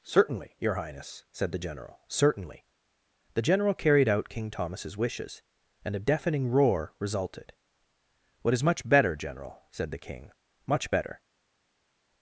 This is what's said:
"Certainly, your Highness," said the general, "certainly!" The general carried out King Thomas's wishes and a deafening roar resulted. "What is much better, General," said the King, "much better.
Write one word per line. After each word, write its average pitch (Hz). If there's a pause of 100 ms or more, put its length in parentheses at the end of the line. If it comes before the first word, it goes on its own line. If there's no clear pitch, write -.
"Certainly, -
your 104
Highness," 78
said 92
the 92
general, 78
"certainly!" - (720)
The 113
general 196
carried 143
out 104
King 110
Thomas's 87
wishes - (420)
and 101
a 98
deafening 143
roar 117
resulted. 98 (880)
"What 117
is 123
much 165
better, 117
General," 69
said 78
the 73
King, 67 (340)
"much -
better. - (1000)